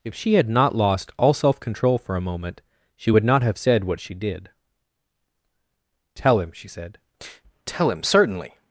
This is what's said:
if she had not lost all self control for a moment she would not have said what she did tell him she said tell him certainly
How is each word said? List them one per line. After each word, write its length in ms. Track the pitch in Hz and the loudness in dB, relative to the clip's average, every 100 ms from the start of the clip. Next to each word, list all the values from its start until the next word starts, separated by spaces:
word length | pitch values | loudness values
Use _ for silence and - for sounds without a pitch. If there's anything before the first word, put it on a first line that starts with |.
if 120 | 117 | -14
she 180 | - 220 | -6 2
had 160 | 214 113 | 2 4
not 260 | 117 135 | 2 2
lost 360 | 113 104 95 - - | 2 2 0 -6 0
all 160 | 127 | 2
self 260 | 147 143 - | 4 0 0
control 380 | - 104 127 123 | -6 -2 0 0
for 180 | - | -2
a 60 | 92 | -4
moment 400 | 90 87 87 - _ _ _ | -4 -6 -8 -12 _ _ _
she 160 | _ - | _ 2
would 160 | 110 | 4
not 180 | 110 135 | 4 2
have 140 | 120 101 | 0 0
said 280 | 131 117 | 0 0
what 160 | 92 85 | 0 -6
she 120 | - | -8
did 380 | 90 104 87 98 _ _ _ _ _ _ _ _ _ _ _ _ _ _ _ _ | -8 -8 -8 -14 _ _ _ _ _ _ _ _ _ _ _ _ _ _ _ _
tell 260 | - 135 110 | -2 2 2
him 100 | 85 | 0
she 140 | - 95 | -12 -18
said 320 | - 85 - _ _ - - _ _ | -16 -16 -18 _ _ -20 -20 _ _
tell 240 | - - 156 | -14 -2 -2
him 140 | 85 | -2
certainly 500 | - 196 160 92 78 _ _ | 2 2 2 -2 -12 _ _